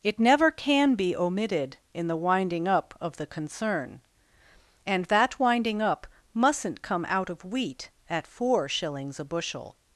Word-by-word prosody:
It 210 Hz, +2 st, 0 dB
never 290 Hz, +7 st, +7 dB
can 285 Hz, -3 st, +4 dB
be 185 Hz, -4 st, 0 dB
omitted 175 Hz, -6 st, -1 dB, 0.2 s
in 170 Hz, 0 st, -4 dB
the 165 Hz, -, -1 dB
winding 180 Hz, 0 st, +1 dB
up 195 Hz, -, +1 dB
of 170 Hz, -4 st, -6 dB
the 150 Hz, -, -6 dB
concern; 180 Hz, +8 st, -5 dB, 0.8 s
and 185 Hz, -2 st, 0 dB
that 230 Hz, +7 st, +4 dB
winding 235 Hz, -4 st, +2 dB
up 210 Hz, -, 0 dB, 0.3 s
mustn't 270 Hz, +6 st, +1 dB
come 180 Hz, -5 st, -2 dB
out 190 Hz, -1 st, 0 dB
of 180 Hz, +1 st, -10 dB
wheat 220 Hz, -, -5 dB, 0.2 s
at 165 Hz, -2 st, -3 dB
four 245 Hz, -, 0 dB
shillings 140 Hz, -5 st, -4 dB
a 155 Hz, -, -7 dB
bushel. 165 Hz, -, -6 dB
190 Hz, 155 wpm, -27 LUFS, 170-235 Hz, 0.8 s, never